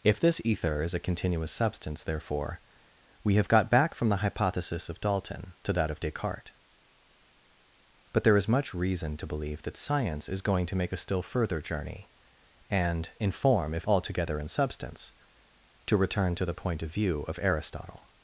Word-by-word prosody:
If 105 0 +5
this 170 0 +5
ether 85 -10 0
is 85 +3 -1
a - - 0
continuous 85 -3 -1
substance, 75 -1 0
therefore, 75 -2 -4 0.6
we 100 -2 +3
have 105 - +4
got 110 -1 +6
back 140 +7 +5
from 115 - 0
the 100 -1 +1
hypothesis 90 -4 0
of 85 - -8
Dalton 100 -2 -3
to - - -1
that 80 -3 +1
of 75 - -8
Descartes. 75 -2 -5 1.6
But - - +2
there 110 - +7
is 100 -1 +3
much 135 +5 +1
reason 90 -4 -2
to - - -7
believe 75 0 -6
that - - -4
science 115 - +1
is 95 0 -2
going 95 -3 +1
to 90 - -5
make 90 -1 -1
a - - -3
still 95 -2 +2
further 95 -5 -1
journey, - - -7 0.6
and, 85 -3 0
in 105 -3 +1
form, 95 - +2
if 85 - -5
altogether 90 -6 +1
in 75 +1 -6
substance, - - 0 0.7
to - - +4
return 95 -2 +1
to 90 - -1
the 85 - -3
point 85 -3 -4
of 80 - -8
view 90 -7 -1
of - - -6
Aristotle. - - -1
90 Hz, 180 wpm, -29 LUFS, 80-100 Hz, 1.6 s, there